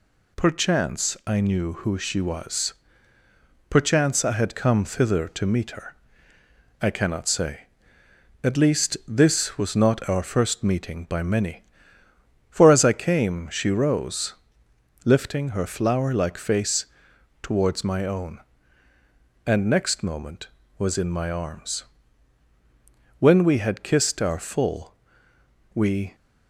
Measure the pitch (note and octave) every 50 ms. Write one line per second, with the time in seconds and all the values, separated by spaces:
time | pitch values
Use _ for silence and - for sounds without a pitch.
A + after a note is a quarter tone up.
0 | _ _ _ _ _ _ _ - - E3+ E3 - - - F3 C#3+ F2+ C2+ - -
1 | - - - - _ - G#2+ G2+ G2+ G2+ F#2+ F#2 E2+ E2+ D#2+ - - A2 G2 F#2+
2 | - - - G2 F2+ F2 E2 E2 - - - - - - - _ _ _ _ _
3 | _ _ _ _ _ _ _ _ _ _ _ _ _ _ - D3 C#3 - - D#3
4 | D3 C#3+ C3+ - - A2 A2 A2+ A#2 G2 - - - B2+ A#2 G#2+ F#2+ - - -
5 | C3 A2 G2+ E2+ D#2+ - _ - G2+ F#2+ G#2+ A#2+ A2 - - - - - - _
6 | _ _ _ _ _ _ _ _ _ _ _ _ _ _ _ _ - G#2+ - -
7 | G#2 F2+ E2 E2 - - - - F2 D2+ D2 - - _ _ _ _ _ _ _
8 | _ _ _ _ _ _ _ _ - C3 C3 C#3+ D3+ D3+ D3+ - - - - -
9 | - - A2+ A#2+ D3+ D#3+ - - - - - - G#2 - - G#2+ A2 A2 A2+ -
10 | - - F#2 F#2 F2 - - B2+ A#2 - - _ - G2 F#2+ F2 - - E2 E2+
11 | E2+ _ F2+ E2+ E2+ F2 G#2 A2+ G#2 E2+ - - _ _ _ _ _ - - _
12 | _ _ _ _ _ _ _ _ _ _ - - F3 D#3 D3 C#3 - B2 A2+ -
13 | - F3 F3 D#3+ A#2+ F#2+ F2 E2+ E2 D#2+ - - - G2+ G2 G#2 C3+ D3 B2+ E2
14 | B1+ C2 - - - - - _ _ _ _ _ _ _ _ _ _ _ _ _
15 | _ A#2 B2+ C3+ - - - C#3+ C#3+ C#3 G2 G2 F2 - - - A2+ A2 A#2+ B2+
16 | C3+ C3+ C3 G#2 F2+ F2 - - - - G#2+ G#2 G#2 - - - - _ _ _
17 | _ _ _ _ _ _ _ _ - - G#2+ G2+ F#2+ F#2 F2+ - - G2 F#2 F#2
18 | G2 F#2+ G2 F#2+ F2+ E2 E2 - - _ _ _ _ _ _ _ _ _ _ _
19 | _ _ _ _ _ _ _ _ _ A#2+ A2+ G#2 G2 G#2 C#3 F#3 - - - -
20 | - F#2 D#2 D2+ D2+ D2 D#2+ - - - _ _ _ _ _ - G2+ F#2+ E2+ G2
21 | F#2 F2 F2 F2 E2+ E2+ E2+ F2 E2+ D#2 E2 D#2+ - - - - - - _ _
22 | _ _ _ _ _ _ _ _ _ _ _ _ _ _ _ _ _ - _ _
23 | _ _ _ _ C3 C#3+ F3 F#3 F3+ E3+ D3+ A#2 G2+ A2 G2 - - - D3+ D3+
24 | - - - - A2+ F2+ E2 E2 - - - D#3 C3 F2+ D#2 D#2+ E2 - _ _
25 | _ _ _ _ _ _ _ _ _ _ _ _ _ _ _ A#2 G#2+ G2+ G2 G2
26 | G2 F#2 - _ _ _ _ _ _